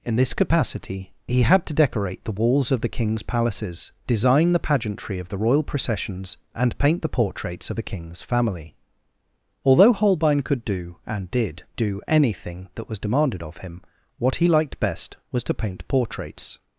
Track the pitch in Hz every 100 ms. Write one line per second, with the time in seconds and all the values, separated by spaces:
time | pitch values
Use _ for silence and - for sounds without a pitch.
0 | - 113 131 - 185 165 - 107 - 98
1 | 95 - - 127 113 185 - 151 147 110
2 | 98 92 - 98 117 139 131 123 113 -
3 | 110 110 - 120 117 - 98 85 - _
4 | - 113 123 139 170 175 - 139 110 101
5 | - 92 87 98 110 143 151 143 - 104
6 | - 92 92 - _ - 123 - 143 165
7 | - - 104 - 92 87 - 95 - 92
8 | 82 85 - 120 120 90 78 _ _ _
9 | _ _ _ _ _ _ 135 131 214 220
10 | 208 170 156 143 - 131 - 92 87 85
11 | - 107 90 123 104 78 - - 107 98
12 | - 156 135 101 90 87 92 - 110 110
13 | 104 127 147 95 78 - 90 85 - _
14 | _ _ 123 - 175 160 156 - 104 -
15 | - - _ 123 - 143 107 92 - 135
16 | 120 - 78 - - - _